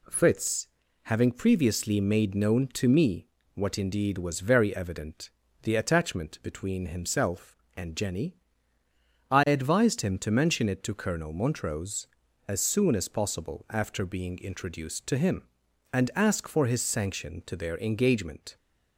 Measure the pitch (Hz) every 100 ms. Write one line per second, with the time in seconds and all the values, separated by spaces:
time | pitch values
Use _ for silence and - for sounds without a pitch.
0 | - - 170 - - - - _ _ _
1 | - 113 123 120 226 226 123 - - 104
2 | 98 107 107 98 104 117 135 - 123 143
3 | 139 82 _ _ _ - 98 - 98 101
4 | 101 95 87 85 95 127 104 90 90 80
5 | 78 - - _ _ _ 110 110 - 165
6 | 170 90 78 - - - 98 92 87 87
7 | 87 147 110 85 - _ _ - 85 80
8 | 101 90 165 _ _ _ _ _ _ _
9 | _ _ _ 135 147 143 131 185 233 -
10 | 104 95 - 110 165 - 107 92 - 101
11 | 101 85 78 82 127 156 90 76 95 -
12 | - _ _ _ - 98 - - 196 107
13 | - - 104 - 80 78 - 110 107 -
14 | 92 92 90 90 101 92 92 85 78 -
15 | - 135 180 92 - _ _ _ _ 127
16 | 127 - 214 - - 156 120 120 - -
17 | 98 - 82 85 - 92 85 82 110 107
18 | 127 117 82 71 - - _ _ _